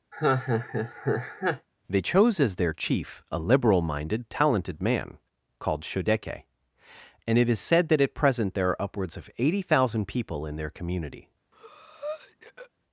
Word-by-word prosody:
They 95 0 +1
chose 200 0 +4
as 115 -10 +3
their 85 -4 0
chief - - -3
a 80 - -3
liberal 105 0 +4
minded, 80 +9 -3
talented 105 - +1
man, - - -1 0.4
called 75 0 -3
Shodeke; 110 +5 -2 0.8
and 115 +1 +3
it 120 0 +5
is 115 -3 +2
said 170 0 +4
that 155 -3 +5
at 140 - +2
present 120 -9 +2
there 90 -2 +1
are 95 - -1
upwards 95 -3 -5
of - - -13
eighty 160 +11 +2
thousand 120 - +2
people 100 - -5
in 75 - -7
their 75 -1 -6
community. 85 -4 -7
105 Hz, 135 wpm, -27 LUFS, 85-130 Hz, 0.8 s, it